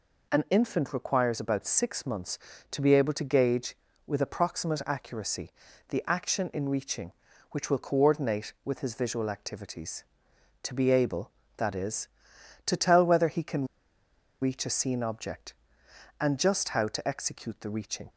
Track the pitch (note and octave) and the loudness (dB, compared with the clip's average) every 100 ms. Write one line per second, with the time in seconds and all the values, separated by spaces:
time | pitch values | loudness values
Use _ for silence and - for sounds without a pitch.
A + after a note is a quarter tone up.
0 | _ _ _ C#4+ - G3+ A#3+ F3 C#3+ B2+ | _ _ _ 0 4 2 4 0 -2 -4
1 | - C3 B2 A2+ A2+ G#2 - - A#3+ - | 0 2 2 0 0 0 0 -2 -2 -4
2 | C#3 G#2 F2+ - - - _ - C#3 C#3 | -6 -6 -6 -12 -12 -20 _ 0 6 6
3 | C#3 C#3+ C3+ C#3 B2 B2 - - _ _ | 6 -2 2 4 6 2 -2 -16 _ _
4 | - C#3 C#3 - F3 - - D3+ - C#3 | -6 -2 -2 0 0 0 -4 -4 -2 -6
5 | - A#2 G2+ - F2 _ - - _ C3+ | -4 -8 -6 -8 -10 _ -20 -20 _ -4
6 | - F3 - - F#3 - C#3 C#3 - - | -2 -4 -2 -4 -2 -4 -2 -2 -4 -8
7 | F2 _ _ _ _ C#3+ - C3+ - C3+ | -8 _ _ _ _ -8 -2 -4 0 4
8 | D3 D#3 B2+ G#2+ - _ - C#3 C3 - | 4 4 0 -2 -4 _ -8 -4 -6 -4
9 | A#2+ A#2+ G#2+ G2+ - G#2 G#2 F2 D#2+ - | -4 -2 -4 -4 -8 -10 -10 -10 -10 -12
10 | _ _ _ _ _ _ - B2+ C3 B2+ | _ _ _ _ _ _ -8 0 4 4
11 | B2 F2 G#2 _ _ - G#2+ F#2 G2 - | 4 -2 -8 _ _ -4 -2 -2 -4 -6
12 | - _ _ - - - - F3 F3+ F3 | -10 _ _ -20 -20 -12 -4 -2 6 6
13 | F3 E3+ D#3+ E3+ D#3 D3 C3 _ _ _ | 8 4 4 0 -4 -2 -4 _ _ _
14 | _ _ _ _ C3 C3 B2 - C3+ B2 | _ _ _ _ -4 -2 -6 -4 -2 -2
15 | A#2 A2+ - F2 - _ _ _ _ - | -4 -4 -8 -8 -14 _ _ _ _ -20
16 | - _ D3 C#3 F#3+ G3+ - A#2+ G#2+ - | -20 _ -2 2 2 0 -2 -2 -2 -2
17 | - C3+ - C#3 A#2+ - G#2+ A2 G#2 - | -6 -4 -8 -8 -10 -8 -6 -6 -6 -10
18 | - | -10